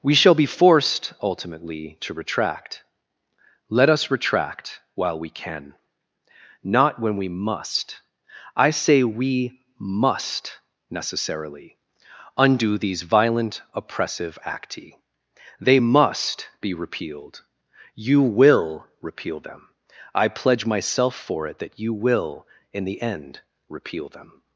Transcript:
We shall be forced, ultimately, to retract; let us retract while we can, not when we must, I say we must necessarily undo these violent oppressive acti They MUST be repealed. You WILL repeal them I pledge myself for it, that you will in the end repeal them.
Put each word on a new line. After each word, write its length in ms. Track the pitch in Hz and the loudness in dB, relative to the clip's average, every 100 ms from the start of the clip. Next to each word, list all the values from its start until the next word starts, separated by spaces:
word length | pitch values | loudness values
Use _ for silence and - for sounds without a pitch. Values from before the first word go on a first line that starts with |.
We 120 | 139 | 2
shall 180 | 147 190 | 6 6
be 140 | 156 143 | 6 2
forced, 640 | - 180 156 - - - - | 4 6 6 2 -4 -10 -6
ultimately, 760 | 104 90 87 80 82 78 78 - | -4 -4 -8 -12 -10 -10 -12 -14
to 160 | - | -12
retract; 680 | 82 80 - 104 76 - - _ _ _ _ _ _ _ _ _ | -10 -6 -2 -2 -4 -14 -18 _ _ _ _ _ _ _ _ _
let 180 | 113 139 | 2 4
us 220 | 151 - | 4 0
retract 720 | 131 - 101 73 - - - _ | -4 0 -2 -2 -10 -16 -20 _
while 240 | - 90 82 | -4 -4 -4
we 100 | 80 | -10
can, 460 | - 92 78 71 _ _ _ _ _ _ _ - _ | -12 -10 -10 -14 _ _ _ _ _ _ _ -20 _
not 360 | - 117 143 - | 0 2 2 2
when 180 | 113 101 | -2 -2
we 120 | 95 | -4
must, 720 | 87 104 98 - - - - _ _ _ - - | -4 -4 -6 -6 -8 -8 -16 _ _ _ -20 -8
I 160 | - 139 | 2 2
say 320 | 156 - 143 | 2 4 4
we 560 | 120 110 131 127 123 - _ _ | 4 0 -2 -2 -4 -8 _ _
must 800 | 101 101 131 - - - - - _ _ _ | -6 0 0 0 -6 -10 -12 -18 _ _ _
necessarily 880 | 90 - 82 - 78 76 71 71 _ _ _ _ - - | -10 -8 -8 -6 -6 -8 -12 -20 _ _ _ _ -20 -10
undo 440 | - 135 127 110 104 | 2 4 4 2 0
these 240 | 101 87 | -2 -4
violent 580 | 85 107 117 117 113 - - | 2 4 4 0 -4 -8 -10
oppressive 640 | 110 - - 92 - 85 - | -10 -8 -6 -6 -4 -10 -8
acti 520 | - - - - - _ _ _ _ _ - _ | -12 -12 -14 -18 -18 _ _ _ _ _ -20 _
They 200 | 127 135 | 2 4
MUST 680 | 120 139 135 - - - - _ | 6 4 4 0 -8 -8 -16 _
be 120 | 104 | -8
repealed. 680 | 85 82 - 80 73 71 - _ _ _ _ - | -6 -8 -8 -10 -12 -16 -20 _ _ _ _ -20
You 280 | - 107 143 | -10 2 4
WILL 680 | 135 104 139 123 80 80 - _ | 4 8 8 8 2 -8 -14 _
repeal 400 | 82 - - 78 | -14 -10 -8 -8
them 260 | - 76 _ _ _ - - | -12 -18 _ _ _ -20 -6
I 140 | 95 104 | 0 0
pledge 360 | - 131 120 | 0 0 2
myself 480 | 113 107 - - 127 | 0 -2 -2 0 0
for 320 | - - 82 | -2 -8 -6
it, 140 | 78 73 | -6 -8
that 180 | 82 - | -12 -6
you 160 | 110 | -6
will 540 | 107 120 117 80 71 _ _ _ | -2 0 0 -2 -8 _ _ _
in 120 | 101 | -6
the 160 | 95 104 | -6 -4
end 400 | 117 87 69 - _ _ _ | -6 -6 -12 -20 _ _ _
repeal 440 | 76 - 85 71 | -14 -10 -10 -10
them. 320 | 82 - 71 _ | -14 -20 _ _